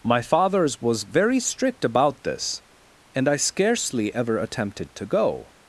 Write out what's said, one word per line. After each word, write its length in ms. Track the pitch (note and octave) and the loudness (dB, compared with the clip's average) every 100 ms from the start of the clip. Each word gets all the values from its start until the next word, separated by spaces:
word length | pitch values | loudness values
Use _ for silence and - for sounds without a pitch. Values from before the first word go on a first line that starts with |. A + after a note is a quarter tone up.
My 180 | A#2 A#2+ | -2 -2
fathers 600 | A#2 D#3+ F#3+ F#3+ D#3 - | 0 2 2 2 0 0
was 220 | A#2 A2+ | -2 -2
very 360 | G2+ C#3+ G#3+ B3+ | 0 0 2 0
strict 460 | - - C4 B3+ | -2 -2 -2 0
about 380 | D3 A#2+ C#3+ C#3 | 0 2 2 0
this 380 | - B1+ - - - - - - - | -6 -4 -6 -8 -14 -20 -20 -20 -8
and 140 | C3 C3+ | 0 2
I 80 | |
scarcely 760 | C#3+ - - G3+ A#3 - B2 G#2 | 2 0 2 2 2 0 0 0
ever 240 | A#2+ A#2 A2 | 0 0 0
attempted 580 | A2+ - G2+ - E2 - | -2 -2 -4 -4 -10 -8
to 100 | G2+ | -2
go. 440 | F#3+ F3 C2 - - | 2 2 0 -10 -20